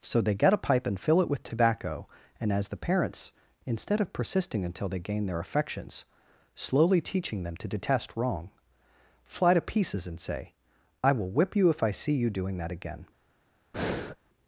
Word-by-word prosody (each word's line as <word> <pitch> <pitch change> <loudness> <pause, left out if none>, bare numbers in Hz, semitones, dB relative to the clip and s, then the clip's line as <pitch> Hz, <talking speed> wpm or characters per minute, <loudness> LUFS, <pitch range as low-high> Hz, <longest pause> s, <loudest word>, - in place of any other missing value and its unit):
So 120 - +1
they 105 -2 +1
get 105 - +5
a - - +5
pipe 125 -8 +1
and 100 -2 -2
fill 160 - +4
it 180 - -1
with 145 -2 -2
tobacco, 115 -2 0 0.3
and 110 -3 -1
as 100 0 0
the - - -7
parents, - - 0 0.3
instead 130 - +1
of 200 - -2
persisting 175 - 0
until 85 +3 -4
they 95 - -4
gain 105 +3 -3
their 85 -3 -3
affections, 150 - -4 0.5
slowly 165 +6 +4
teaching 160 - -3
them 85 -1 -6
to 95 - -7
detest 120 +4 -1
wrong, 115 -8 -2 0.7
fly 175 - +4
to 175 - +4
pieces 160 - -1
and 85 0 -9
say, - - -3 0.5
"I 135 - +7
will 105 -9 -1
whip 160 - +2
you 190 -4 +6
if 160 -5 0
I 110 - +3
see 150 +8 0
you 120 -4 +1
doing 95 -2 -4
that 85 0 -5
again." 90 - -9
115 Hz, 180 wpm, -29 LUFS, 95-155 Hz, 0.7 s, I